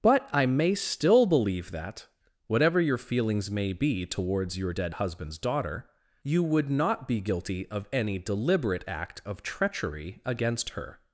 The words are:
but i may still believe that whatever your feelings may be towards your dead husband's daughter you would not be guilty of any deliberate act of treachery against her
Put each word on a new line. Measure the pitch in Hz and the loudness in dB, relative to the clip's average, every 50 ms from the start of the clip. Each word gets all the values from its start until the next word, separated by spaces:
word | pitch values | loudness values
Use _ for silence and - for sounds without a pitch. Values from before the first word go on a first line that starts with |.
but | - 214 262 262 - - - | 6 6 4 4 2 0 0
i | 143 135 | 2 4
may | 127 131 139 160 180 202 | 4 4 4 4 4 2
still | 196 - - - - 143 165 214 254 247 | 0 -2 -6 -4 2 4 6 8 8 6
believe | 190 165 135 110 101 92 90 85 - | 6 4 4 4 2 0 -2 -4 -6
that | 80 78 80 87 - - - _ _ _ _ _ _ _ _ | -8 -8 -8 -8 -10 -12 -18 _ _ _ _ _ _ _ _
whatever | - 107 120 151 170 170 180 | 0 2 4 4 4 4 4
your | 170 151 127 | 2 2 0
feelings | 117 - - 123 123 113 110 107 104 95 101 | -2 -2 -2 0 0 2 2 2 0 0 -2
may | 101 104 101 98 92 | -2 -2 0 -2 0
be | - 143 151 120 92 90 | 0 0 0 0 0 -4
towards | - - - 92 90 98 95 95 87 90 | -4 -4 -2 -2 0 0 0 -2 -2 -4
your | 95 95 90 | -4 -4 -4
dead | 87 95 90 87 | -2 -2 -4 -4
husband's | 85 - 101 90 82 - 87 76 80 - | -2 -4 -4 -4 -4 -6 -10 -10 -10 -4
daughter | - 123 135 147 113 78 78 135 - _ _ _ _ _ _ _ _ | -4 -2 -2 -2 -2 -4 -6 -8 -12 _ _ _ _ _ _ _ _
you | 139 151 175 | 0 0 0
would | 175 160 156 156 147 139 | 2 2 2 2 2 2
not | 139 135 151 196 220 - 131 | 0 0 2 0 -2 -4 -2
be | - 120 107 | -2 -2 -2
guilty | 95 104 95 87 - - 95 90 92 - | 0 -2 -2 -2 -2 -4 -6 -6 -6 -6
of | 107 104 98 - | -6 -8 -6 -4
any | - 131 110 107 98 92 | -2 -2 -2 -2 -4 -4
deliberate | 90 - 101 101 117 151 190 180 131 104 92 87 - - | -4 -4 -2 0 2 0 0 2 0 -2 -2 -2 -4 -8
act | 92 78 87 - - - _ | -8 -8 -8 -10 -12 -14 _
of | 101 98 - | -10 -10 -10
treachery | - - - - 190 202 - - - 87 76 76 78 87 - - _ | -10 -12 -4 -2 -2 -2 -2 -4 -6 -6 -6 -8 -10 -10 -12 -10 _
against | 127 123 110 117 117 117 113 - - | -6 -4 -2 -2 -2 -2 -2 -6 -8
her | - - 69 - - _ _ _ | -8 -10 -10 -10 -14 _ _ _